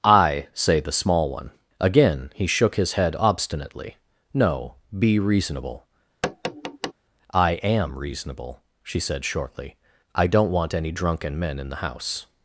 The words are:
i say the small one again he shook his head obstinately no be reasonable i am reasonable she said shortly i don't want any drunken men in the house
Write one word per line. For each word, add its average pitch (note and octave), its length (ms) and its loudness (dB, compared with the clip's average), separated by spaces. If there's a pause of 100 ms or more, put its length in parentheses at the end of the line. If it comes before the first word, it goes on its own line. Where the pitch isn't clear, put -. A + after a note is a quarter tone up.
i F2 500 6
say E2 260 2
the - 140 -4
small E2+ 360 2
one C2+ 220 -10 (300)
again F#2 520 2
he F#2+ 140 -4
shook - 280 0
his F#2+ 180 0
head F2 240 0
obstinately - 800 -2 (360)
no D2 420 0 (220)
be G#2+ 220 4
reasonable D2+ 680 -2 (1400)
i F2 320 2
am F#2+ 340 0
reasonable C2 640 -10 (200)
she - 200 -4
said C#2 240 -6
shortly C2+ 500 -8 (380)
i F2+ 140 2
don't F#2+ 260 4
want E2 200 0
any D#2+ 200 -2
drunken E2 440 -2
men D2+ 220 -4
in C#2 80 -10
the C2+ 160 -8
house - 440 -8 (160)